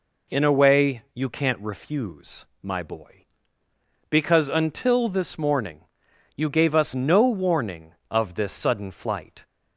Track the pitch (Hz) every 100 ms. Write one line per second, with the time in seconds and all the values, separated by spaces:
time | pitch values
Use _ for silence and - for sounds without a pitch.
0 | _ _ _ 139 147 139 139 139 143 123
1 | _ 120 131 - 139 104 107 101 - 151
2 | 107 76 - - - _ 98 92 82 82
3 | 76 - _ _ _ _ _ _ _ _
4 | _ 156 - 170 139 151 160 - 247 247
5 | 233 185 175 - 147 143 98 76 _ _
6 | _ _ _ - 151 160 165 156 147 131
7 | 135 185 254 202 185 165 110 85 82 _
8 | _ 113 101 87 101 - 143 110 98 -
9 | 117 95 78 - _ _ _